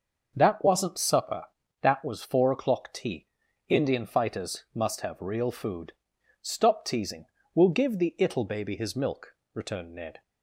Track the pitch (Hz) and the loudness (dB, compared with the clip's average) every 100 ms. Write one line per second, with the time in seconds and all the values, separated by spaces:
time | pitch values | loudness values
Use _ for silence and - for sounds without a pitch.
0 | _ _ _ 123 165 - 202 185 190 - | _ _ _ 4 4 6 2 2 -2 -4
1 | - 139 - 101 - _ _ _ 135 139 | 2 2 0 -10 -10 _ _ _ 2 2
2 | 143 104 - 131 131 131 - 120 - - | -4 -8 -2 2 2 2 0 -2 -4 -10
3 | 117 85 _ _ _ _ _ 175 143 123 | -8 -8 _ _ _ _ _ 2 4 0
4 | 107 127 110 101 90 - _ 117 110 - | 0 0 0 -4 -8 -10 _ -4 -2 -2
5 | 92 80 87 113 123 - 113 87 80 _ | -8 -8 -6 -2 -4 -4 -6 -6 -10 _
6 | _ _ _ _ - - 226 - - 120 | _ _ _ _ -12 2 4 4 -4 -4
7 | 95 80 - _ _ 160 185 165 277 202 | -4 -10 -16 _ _ 4 4 6 0 2
8 | 175 - 180 - 104 107 104 92 110 - | -2 0 0 0 -4 -4 -6 -4 -4 -2
9 | 90 - - _ _ - - 98 85 85 | -4 -4 -14 _ _ -12 -8 -8 -8 -12
10 | 80 - _ _ | -12 -14 _ _